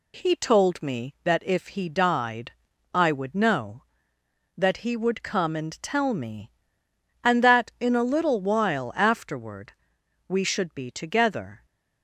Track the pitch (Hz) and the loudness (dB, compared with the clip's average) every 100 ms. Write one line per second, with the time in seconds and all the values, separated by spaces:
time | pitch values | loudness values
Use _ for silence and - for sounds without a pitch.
0 | _ - 370 349 - 214 185 - 147 123 | _ -4 -2 0 4 6 6 0 -6 -6
1 | 127 _ 175 165 - 180 - 202 180 147 | -8 _ -2 0 0 -4 -4 -8 -6 0
2 | 180 151 117 110 127 _ _ _ _ 180 | 2 2 -2 -8 -14 _ _ _ _ 2
3 | 170 139 131 190 226 175 104 117 _ _ | 2 2 -4 0 2 2 -2 -14 _ _
4 | _ _ _ _ _ - 190 190 233 240 | _ _ _ _ _ 0 0 0 -4 -2
5 | 233 226 - 208 165 160 156 - - 285 | -2 -4 -4 -2 -2 -2 -6 -10 -6 -2
6 | 277 202 117 107 107 _ _ _ _ _ | -2 -4 -8 -10 -16 _ _ _ _ _
7 | _ _ 240 240 247 247 233 _ 247 240 | _ _ 2 4 6 6 2 _ 0 0
8 | 247 294 330 226 185 220 208 143 120 - | 2 0 0 0 0 0 0 -2 -4 2
9 | 208 233 - 135 113 101 - _ _ _ | 2 2 -4 -10 -10 -14 -16 _ _ _
10 | _ _ _ 190 185 - 175 - 123 - | _ _ _ -2 0 -2 -4 -6 -10 -10
11 | 160 220 233 131 95 104 _ _ _ _ | -2 2 2 0 -10 -18 _ _ _ _